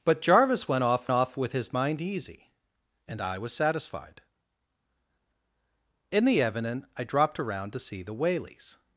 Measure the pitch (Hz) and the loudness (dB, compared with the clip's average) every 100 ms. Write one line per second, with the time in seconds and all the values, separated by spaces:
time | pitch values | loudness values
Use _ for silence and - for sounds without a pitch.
0 | - 156 - 196 262 240 - 131 123 123 | 2 2 6 6 6 2 0 2 2 2
1 | - 123 131 - 123 131 113 127 139 160 | 2 2 2 0 -2 -2 -4 -2 -2 -2
2 | 175 196 - - _ _ _ _ _ _ | -6 -6 -10 -16 _ _ _ _ _ _
3 | - 107 95 95 117 - 156 160 - 78 | -12 -6 -4 -4 -6 0 0 0 -6 -12
4 | 69 - _ _ _ _ _ _ _ _ | -14 -20 _ _ _ _ _ _ _ _
5 | _ _ _ _ _ _ _ _ _ _ | _ _ _ _ _ _ _ _ _ _
6 | _ 196 254 214 117 110 117 127 - - | _ 2 4 4 2 -2 -4 -6 -10 -10
7 | 123 139 151 - 120 98 101 120 - 98 | -2 2 2 0 -6 -6 -6 -8 -8 -8
8 | 92 110 165 175 101 - - - _ | -10 -4 -2 -2 -6 -16 -20 -20 _